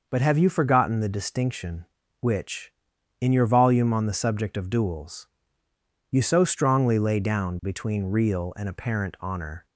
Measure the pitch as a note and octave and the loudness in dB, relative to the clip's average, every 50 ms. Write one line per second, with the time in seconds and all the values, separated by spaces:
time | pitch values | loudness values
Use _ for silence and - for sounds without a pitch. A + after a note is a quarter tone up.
0 | _ _ - B2+ B2+ D3+ D3 D3+ F3 F#3+ - - D3 B2 C3 B2+ A2+ D#2+ A2+ A2 | _ _ -2 0 2 2 4 4 2 2 2 0 2 4 4 2 4 2 0 -2
1 | A2 G2+ G2 G#2 - - _ C3 B2+ B2+ - - - F2 E2+ E2 E2+ _ _ _ | -2 -2 -2 -4 -6 -4 _ -2 -2 -2 -4 -6 -8 -8 -8 -10 -12 _ _ _
2 | _ _ _ _ - A#2+ G#2+ F#2 - - - - - - _ _ _ _ _ _ | _ _ _ _ -2 -2 -2 -2 -4 -8 -12 -14 -14 -18 _ _ _ _ _ _
3 | _ _ _ _ B2 B2+ C3 B2+ B2 G#2+ B2 B2 B2+ B2+ B2 A#2+ A#2+ A#2 A2+ A2 | _ _ _ _ 0 2 4 4 4 4 6 6 6 6 6 4 4 2 2 0
4 | A2 G#2+ G2+ - - A#2 G#2+ G#2 A2 G2+ - G#2 F#2 F#2+ A2 A#2 A2 F#2 E2 D#2 | 0 -2 -2 -2 -2 -2 -2 -2 -4 -4 -4 -6 -4 -2 0 0 0 0 -4 -6
5 | D2 D2 - - - _ _ _ _ _ _ _ _ _ _ _ _ _ _ _ | -10 -14 -16 -18 -20 _ _ _ _ _ _ _ _ _ _ _ _ _ _ _
6 | _ _ - C3 A#2+ - E3 F3 F#3 - - - D3+ C3+ C3 C3+ C3 A#2+ A2+ G#2+ | _ _ 0 0 2 2 2 2 2 2 0 0 2 2 4 4 4 2 2 2
7 | G#2+ G#2+ G#2+ G#2 F#2+ G#2+ G#2+ G#2 F#2+ F2+ F2+ F2 - G2 F#2 - - A2 G#2+ G#2 | 2 2 0 0 0 0 -2 -2 -2 -4 -4 -4 -6 -6 -6 -4 -4 -4 -2 -2
8 | G2 F#2+ G2+ A2+ A2+ A2 G2 F2+ F2 F2+ - - G#2 G2 F2+ - - A#2+ A2+ G#2 | -2 0 0 2 2 2 0 0 -2 -6 -6 -6 -8 -8 -8 -6 -4 -4 -2 -2
9 | G2 F2+ - _ - F#2 F#2 F2+ D#2+ D2+ D#2+ E2 _ _ _ | -4 -4 -8 _ -8 -6 -6 -6 -6 -8 -10 -12 _ _ _